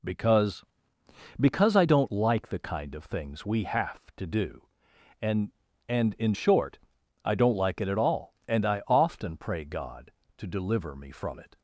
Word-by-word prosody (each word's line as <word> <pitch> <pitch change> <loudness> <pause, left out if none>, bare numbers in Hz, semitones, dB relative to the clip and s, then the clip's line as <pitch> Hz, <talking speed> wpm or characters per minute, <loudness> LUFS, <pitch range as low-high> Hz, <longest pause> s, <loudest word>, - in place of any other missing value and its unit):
"Because 105 +2 +2 0.8
because 190 - +5
I 190 -3 +8
don't 150 -5 +5
like 110 +3 +1
the - - -5
kind 75 -7 -7
of 75 - -12
things 75 -2 -8
we 110 +1 0
have - - -4
to - - -6
do, 100 +4 -3 0.6
and 110 -1 0 0.4
and 120 -3 +1
in 110 -1 +1
short, 105 - +3 0.4
I - - +1
don't 120 -1 +4
like 95 +1 -1
it 100 - -1
at 100 +1 -1
all, 110 - 0
and 115 -2 +1
I 105 -1 +1
often 80 - +2
pray 80 -1 -6
God 75 - -9 0.3
to - - -9
deliver 95 -4 -3
me 70 0 -15
from - - -8
it." - - -20
105 Hz, 170 wpm, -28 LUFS, 90-115 Hz, 0.8 s, I